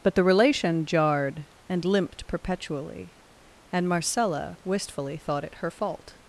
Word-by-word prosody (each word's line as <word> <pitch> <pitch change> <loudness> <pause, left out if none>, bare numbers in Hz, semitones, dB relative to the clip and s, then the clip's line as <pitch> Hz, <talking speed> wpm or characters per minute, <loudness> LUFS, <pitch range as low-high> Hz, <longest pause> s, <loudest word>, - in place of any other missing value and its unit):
But 195 -2 +3
the 190 - +6
relation 185 - +5
jarred 150 -2 +2 0.2
and 180 -2 -2
limped 190 -1 0
perpetually, 155 - -6 0.6
and 180 0 +1
Marcella 175 +2 0
wistfully 175 -7 -4
thought 145 -1 -3
it - - -11
her 170 -3 -5
fault. 205 +4 -6
175 Hz, 135 wpm, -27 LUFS, 150-185 Hz, 0.6 s, the